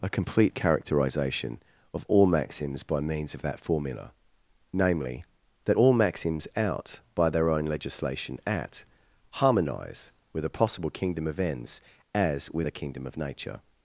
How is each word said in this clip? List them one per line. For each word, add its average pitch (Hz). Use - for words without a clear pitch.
A 98
complete -
characterization 67
of 85
all 101
maxims 73
by 76
means 76
of 69
that 71
formula, 67
namely, 82
that 104
all 127
maxims 85
out -
by 82
their 80
own 78
legislation 76
at 92
harmonize 73
with 78
a 76
possible 92
kingdom 82
of 78
ends 67
as 78
with 78
a 73
kingdom 67
of 65
nature. 69